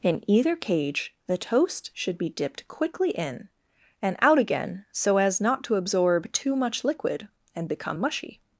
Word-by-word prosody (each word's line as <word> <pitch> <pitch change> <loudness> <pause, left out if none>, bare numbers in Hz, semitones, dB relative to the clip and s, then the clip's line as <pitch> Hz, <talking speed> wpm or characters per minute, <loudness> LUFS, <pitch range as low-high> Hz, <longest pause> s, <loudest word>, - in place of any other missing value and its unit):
In 175 -2 +1
either 240 +12 +4
cage 155 - -2
the 180 0 0
toast 255 - +1
should - - -4
be - - -3
dipped - - -6
quickly 355 +3 -1
in - - -6 0.5
and 195 -3 -1
out 295 +3 +8
again 200 -5 -2
so 200 -1 +3
as 195 0 +3
not 255 +5 +1
to 225 - +1
absorb 180 -3 +2
too 275 -1 0
much 245 -3 -1
liquid 270 -6 -2 0.3
and 165 -1 -5
become - - -5
mushy. - - -4
210 Hz, 170 wpm, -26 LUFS, 185-270 Hz, 0.5 s, out